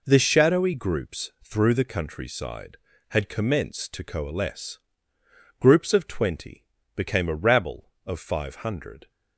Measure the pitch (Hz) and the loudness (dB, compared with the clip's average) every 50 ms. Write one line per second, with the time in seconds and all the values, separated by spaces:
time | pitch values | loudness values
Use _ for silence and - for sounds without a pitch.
0 | _ 135 135 135 - - - 156 151 165 180 185 185 185 170 120 - 98 85 71 | _ 6 4 6 6 4 4 4 4 4 2 2 0 -2 -4 -2 -2 -2 -2 -2
1 | 60 - - - - - _ _ _ _ - 107 107 117 120 131 127 - - 90 | -4 -6 -12 -12 -12 -12 _ _ _ _ 0 2 4 4 4 2 -2 -2 -4 -6
2 | 78 71 - - 65 62 - - - 60 57 55 50 50 - _ _ _ _ _ | -6 -6 -8 -12 -12 -10 -10 -10 -10 -10 -10 -12 -14 -16 -20 _ _ _ _ _
3 | _ _ - 107 101 _ - - 104 120 143 147 90 - - - - - - - | _ _ -2 -2 -2 _ -4 -2 0 0 0 0 0 -4 -8 -12 -12 -12 -12 -12
4 | 101 - - 82 73 69 78 92 101 - - - - - - _ _ _ _ _ | -12 -6 -6 -6 -6 -4 -4 -4 -4 -4 -6 -10 -14 -16 -16 _ _ _ _ _
5 | _ _ _ _ _ _ _ - _ _ _ _ - 127 143 127 - - - 196 | _ _ _ _ _ _ _ -20 _ _ _ _ 6 6 6 6 4 2 0 0
6 | 160 - - - 117 95 82 - - - - _ _ _ _ _ _ _ _ - | 0 -2 -4 -2 -2 -2 -2 -6 -10 -18 -18 _ _ _ _ _ _ _ _ -6
7 | 95 - - 95 87 82 78 78 87 110 123 123 87 73 60 60 _ _ _ _ | -6 0 0 0 0 0 -4 0 2 4 4 4 2 -2 -10 -12 _ _ _ _
8 | _ - 90 82 - - 90 78 73 67 - - - 82 85 78 - 52 53 - | _ -10 -10 -10 -4 -4 -4 -4 -4 -8 -12 -8 -8 -8 -8 -8 -12 -14 -18 -18
9 | - _ _ _ _ _ _ | -20 _ _ _ _ _ _